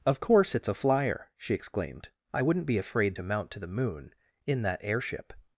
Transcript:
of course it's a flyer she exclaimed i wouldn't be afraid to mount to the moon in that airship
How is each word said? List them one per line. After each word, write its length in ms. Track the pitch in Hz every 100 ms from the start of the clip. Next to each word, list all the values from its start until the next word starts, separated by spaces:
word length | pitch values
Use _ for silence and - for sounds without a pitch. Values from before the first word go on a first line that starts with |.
of 140 | - 139
course 360 | - 220 190
it's 120 | 117 -
a 60 |
flyer 560 | 101 135 135 135 - - _
she 160 | -
exclaimed 560 | 101 - - 78 64 - _ _
i 80 | -
wouldn't 240 | 127 175
be 120 | 156 110
afraid 380 | - 117 101
to 80 | 92
mount 280 | 92 107 87
to 80 | 104
the 80 | 87
moon 460 | 101 127 76 - _ _ _ -
in 160 | 135
that 160 | 101 90
airship 500 | 104 110 - - - - _